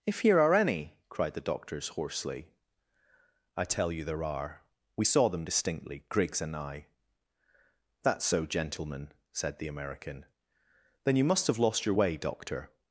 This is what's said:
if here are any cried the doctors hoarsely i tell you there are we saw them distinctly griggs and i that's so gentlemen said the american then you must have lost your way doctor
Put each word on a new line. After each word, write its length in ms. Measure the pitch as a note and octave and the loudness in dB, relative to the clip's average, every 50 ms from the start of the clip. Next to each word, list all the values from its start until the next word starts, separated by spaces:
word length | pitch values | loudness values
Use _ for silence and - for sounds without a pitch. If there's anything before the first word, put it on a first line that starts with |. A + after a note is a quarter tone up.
| _ | _
if 160 | G#3+ G3+ - | -4 -2 4
here 180 | - A3 G3 E3 | 4 6 8 8
are 140 | D3+ D#3 F3 | 8 8 6
any 440 | G#3 G#3+ D#3+ G2 D#2+ D2+ D#2+ - _ _ _ | 6 4 4 0 -2 -6 -10 -14 _ _ _
cried 240 | - - E2+ D#2 - | -2 -2 -2 -2 -2
the 80 | - | -4
doctors 480 | C#2+ E2+ D2+ - - - - D2 C#2+ - | -2 -2 -2 -2 -4 -8 -8 -8 -8 -8
hoarsely 600 | - - D#2 C#2+ - - - C#2 C2 C2+ D#2+ _ _ _ _ _ _ _ _ _ _ _ _ _ _ _ _ _ _ _ _ _ _ | -6 -6 -6 -4 -6 -6 -6 -6 -6 -8 -10 _ _ _ _ _ _ _ _ _ _ _ _ _ _ _ _ _ _ _ _ _ _
i 100 | F#2 F2+ | -4 -2
tell 260 | - - - F#2 E2+ | -2 0 0 0 0
you 120 | E2+ D#2+ D2+ | -2 -4 -4
there 200 | D#2 D#2 D#2+ D#2+ | -4 -4 -2 -2
are 400 | D#2 D2 C#2 C#2+ D2 - - _ _ _ _ _ _ _ | -4 -4 -4 -6 -6 -10 -14 _ _ _ _ _ _ _
we 100 | - G#2+ | 0 0
saw 260 | - - D3 B2+ G#2+ | 4 4 4 4 4
them 160 | F2+ E2+ E2 | 2 -2 -4
distinctly 600 | E2 - - - F#2 E2 D#2 - D2 C#2+ C#2+ _ _ | -2 -4 -2 -2 -2 -4 -4 -8 -10 -12 -12 _ _
griggs 320 | - G#2+ F2+ - - - | 2 2 2 2 -2 -6
and 140 | E2 D#2 D#2+ | -6 -4 -6
i 320 | D2+ D2 C#2+ C#2+ D2 D2 _ _ _ _ _ _ _ _ _ _ _ _ _ _ _ _ _ _ _ _ _ _ _ - | -6 -6 -8 -10 -12 -14 _ _ _ _ _ _ _ _ _ _ _ _ _ _ _ _ _ _ _ _ _ _ _ 0
that's 220 | C3 G#2 - - | 0 0 2 0
so 200 | - - E2+ D#2+ | 0 0 0 0
gentlemen 680 | D#2 - F2 D#2+ D2+ - - D#2+ D2+ C#2+ C#2 D2 D2 _ _ _ _ | -2 -2 -2 -2 -4 -6 -8 -8 -8 -8 -10 -10 -14 _ _ _ _
said 280 | _ - - D2+ D2 - | _ -6 -6 -6 -6 -6
the 80 | D#2 | -8
american 580 | D2+ D2 D2 C#2 C#2 C2+ - - D2+ C#2+ C2+ C2+ _ _ _ _ _ _ _ _ _ _ _ _ _ _ _ _ | -8 -8 -8 -8 -8 -10 -10 -10 -12 -12 -12 -16 _ _ _ _ _ _ _ _ _ _ _ _ _ _ _ _
then 120 | C#3 C3+ | 2 4
you 100 | C3 C3+ | 4 4
must 220 | D#3 F#3 - - | 4 2 2 2
have 120 | - A#2+ A2+ | 0 2 4
lost 260 | A#2 A2 A2 - - | 2 2 2 0 0
your 100 | A2 | 2
way 240 | G2 G2+ G2+ F2+ E2 | 4 4 4 2 0
doctor 540 | D2 - D2 - - - - D#2 C2 C2+ - _ _ _ _ | -2 -4 -4 -6 -6 -8 -6 -6 -6 -8 -12 _ _ _ _